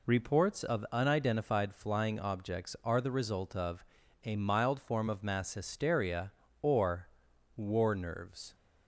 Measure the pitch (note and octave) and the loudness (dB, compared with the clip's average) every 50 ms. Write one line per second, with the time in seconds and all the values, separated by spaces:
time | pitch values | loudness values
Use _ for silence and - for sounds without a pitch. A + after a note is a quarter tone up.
0 | _ - A#2+ A#2+ A2+ - C#3+ D3+ F3+ G3+ - - - - A#2+ G#2+ G#2 - - A#2 | _ 4 4 4 4 4 4 4 4 4 0 -4 -4 -2 -2 -2 -2 -2 0 2
1 | B2+ C#3+ D3 D#3 C#3 B2+ A2 A2 G#2 - A2+ G#2 G2+ G2+ G2+ - - G#2 G#2 G2+ | 2 4 2 4 2 2 0 0 0 0 0 0 0 -2 -6 -8 -4 -2 0 2
2 | F#2 F2+ G#2+ - F#2+ G2+ G2 F#2 F2+ - F2+ F#2 F2+ - - - - A2+ A#2 B2 | 2 0 -2 -2 -2 -4 -4 -4 -4 -6 -6 -6 -6 -10 -14 -6 -2 0 0 2
3 | B2+ C3+ B2+ C3+ A#2+ G#2+ G#2 F#2 F#2+ - - F#2+ F2 F2 E2+ F2 - - - - | 2 0 -2 -2 -2 -2 -2 -4 -4 -4 -4 -2 -2 -2 -4 -6 -12 -20 -20 -20
4 | _ _ _ _ - A#2 G#2+ G#2 G2+ G2+ G2+ G#2+ A#2 C3 C#3 C3 - - A#2+ A2 | _ _ _ _ -6 -4 -2 -2 0 2 2 2 2 2 0 -2 -4 -4 -2 0
5 | A2 G#2+ G#2+ F#2+ G#2 G#2 G2 F#2+ F#2 - - G2+ F#2 - - - C#3 D#3 E3+ D3+ | 0 0 -2 -2 -2 -2 -2 -2 -2 -4 -8 -8 -10 -10 -6 -2 0 0 2 2
6 | G2+ F2+ F2 E2+ F#2 G2+ - _ _ _ _ _ - D3 C#3+ A#2 G2 F2+ F2 F2+ | 0 0 -2 -2 -4 -6 -12 _ _ _ _ _ 0 2 4 4 4 2 0 -2
7 | F2+ - - _ _ _ _ _ _ _ _ - G#2+ G2+ G#2+ A2+ A2+ A2 G#2 G2 | -6 -14 -20 _ _ _ _ _ _ _ _ -8 -4 0 2 2 4 4 2 0
8 | F2 E2+ E2 F2+ F2+ F2+ F2+ - - - - _ _ _ _ _ _ | -2 -6 -6 -8 -12 -14 -16 -16 -18 -18 -18 _ _ _ _ _ _